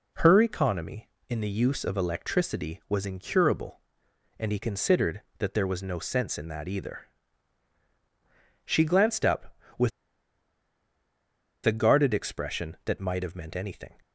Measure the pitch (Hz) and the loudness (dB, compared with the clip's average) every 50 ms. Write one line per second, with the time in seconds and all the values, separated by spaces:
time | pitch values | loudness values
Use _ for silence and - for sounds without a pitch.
0 | _ _ _ - - 160 185 208 226 226 - - 151 120 101 90 80 92 95 107 | _ _ _ 4 6 8 8 8 6 4 2 0 0 0 2 -2 -4 -6 -10 -12
1 | - _ _ _ _ _ 123 113 107 104 98 107 120 127 139 - - - 98 98 | -14 _ _ _ _ _ -4 -2 -2 -2 0 2 2 2 0 0 -4 -2 0 0
2 | 90 87 82 - - - - 180 175 - - 92 90 78 80 - _ _ 101 98 | 0 0 -2 -4 -6 -2 -2 0 0 0 -4 -4 -4 -6 -6 -10 _ _ -2 -2
3 | 98 98 95 92 - - - 185 175 147 101 - - 50 - _ _ _ _ _ | -2 -4 -8 -8 -10 -2 2 2 4 4 2 0 -4 -12 -12 _ _ _ _ _
4 | _ _ _ _ _ _ _ - 113 104 107 98 - 117 101 - - - 185 151 | _ _ _ _ _ _ _ -6 -4 -2 -2 -2 -2 -4 -4 -2 2 2 2 2
5 | 110 85 82 98 _ _ _ _ 104 95 _ 107 98 92 95 90 98 92 90 85 | 2 -2 -2 -6 _ _ _ _ -4 -2 _ 0 0 0 -2 -4 -4 -4 -6 -6
6 | - - - 127 117 87 - - 78 82 80 78 76 87 98 98 76 - - - | -6 -4 -2 -2 -2 -2 -6 -8 -6 -6 -8 -6 -6 -4 -6 -4 -6 -6 -10 -12
7 | - _ _ _ _ _ _ _ _ _ _ _ _ _ _ _ _ _ _ _ | -16 _ _ _ _ _ _ _ _ _ _ _ _ _ _ _ _ _ _ _
8 | _ _ _ _ _ _ _ _ _ _ _ _ _ - - - 160 151 175 185 | _ _ _ _ _ _ _ _ _ _ _ _ _ -2 0 0 2 4 4 4
9 | 208 226 - - - 95 80 - - - - _ _ - - - 123 117 _ _ | 4 2 2 0 2 2 0 0 -4 -16 -20 _ _ -20 0 0 0 0 _ _
10 | _ _ _ _ _ _ _ _ _ _ _ _ _ _ _ _ _ _ _ _ | _ _ _ _ _ _ _ _ _ _ _ _ _ _ _ _ _ _ _ _
11 | _ _ _ _ _ _ _ _ _ _ _ _ - 117 110 113 110 110 131 147 | _ _ _ _ _ _ _ _ _ _ _ _ -2 -2 0 2 4 4 6 6
12 | 147 123 110 90 - - - - 73 69 - - 85 80 87 - _ - 98 - | 4 2 0 -2 -4 -6 -6 -6 -6 -6 -4 -6 -6 -8 -8 -8 _ -4 -4 -2
13 | 95 92 90 92 90 85 90 92 82 80 - 90 101 104 - - - - - - | -2 -2 -2 -2 -4 -4 -6 -8 -12 -8 -6 -6 -6 -6 -8 -12 -16 -18 -18 -20
14 | _ _ | _ _